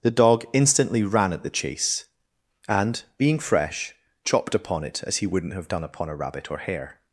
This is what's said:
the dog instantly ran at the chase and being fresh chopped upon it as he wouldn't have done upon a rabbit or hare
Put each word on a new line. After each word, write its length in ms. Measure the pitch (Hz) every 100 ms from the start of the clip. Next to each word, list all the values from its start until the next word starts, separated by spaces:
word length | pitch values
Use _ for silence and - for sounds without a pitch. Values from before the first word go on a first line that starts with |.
the 100 | 120
dog 340 | 117 117 117 -
instantly 500 | 135 139 - 135 113
ran 300 | 101 110 95
at 100 | 82
the 60 | 71
chase 560 | - 69 69 - - - _ _ _ _ _ -
and 360 | 101 104 117 - _
being 220 | 143 156
fresh 560 | - 90 76 - - - _ _
chopped 300 | - 123 -
upon 300 | 107 - 85
it 180 | 76 -
as 120 | - -
he 100 | 98
wouldn't 280 | 92 82
have 140 | 95 82
done 140 | 87
upon 260 | 76 - 82
a 60 |
rabbit 360 | 73 69 69 -
or 80 | 73
hare 420 | - 87 65 - _